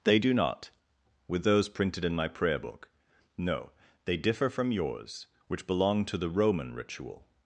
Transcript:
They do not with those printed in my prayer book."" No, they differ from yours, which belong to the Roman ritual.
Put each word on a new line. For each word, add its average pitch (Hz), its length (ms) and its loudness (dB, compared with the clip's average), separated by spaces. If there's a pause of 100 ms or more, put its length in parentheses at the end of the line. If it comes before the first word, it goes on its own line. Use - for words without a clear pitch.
They 107 140 8
do 123 160 4
not 87 380 0 (560)
with 87 160 -2
those 104 260 4
printed 92 340 -2
in 85 120 0
my 80 120 0
prayer 80 300 0
book."" 57 320 -12 (480)
No, 78 320 -4 (360)
they 90 120 0
differ 113 320 0
from 123 220 -2
yours, 64 560 -4 (200)
which - 200 -6
belong 98 380 2
to 101 120 -6
the 85 120 -2
Roman 85 440 0
ritual. 60 540 -12 (180)